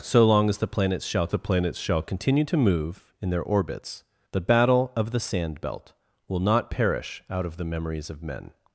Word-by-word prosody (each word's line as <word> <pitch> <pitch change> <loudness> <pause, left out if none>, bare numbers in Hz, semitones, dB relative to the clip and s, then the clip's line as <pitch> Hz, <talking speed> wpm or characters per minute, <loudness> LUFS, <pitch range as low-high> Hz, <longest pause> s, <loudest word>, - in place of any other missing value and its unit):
So 120 -3 +6
long 105 -1 +6
as 105 - 0
the 110 - -1
planets 95 -2 -1
shall 85 - 0
the - - -1
planets 90 -3 -1
shall 80 - 0
continue 135 - +1
to 155 +2 -1
move 90 - 0
in 95 - -2
their 90 -1 0
orbits, 100 -4 -3 0.3
the 95 - -1
Battle 125 +5 +5
Of 110 0 -1
The 120 0 -1
Sand 85 -9 -3
Belt - - -8 0.3
will 95 -2 -2
not 110 +5 +2
perish - - -2
out 90 -1 -3
of 85 -1 -8
the 90 - -6
memories 80 -2 -5
of 80 0 -11
men. 70 -5 -9
95 Hz, 205 wpm, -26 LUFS, 85-110 Hz, 0.3 s, So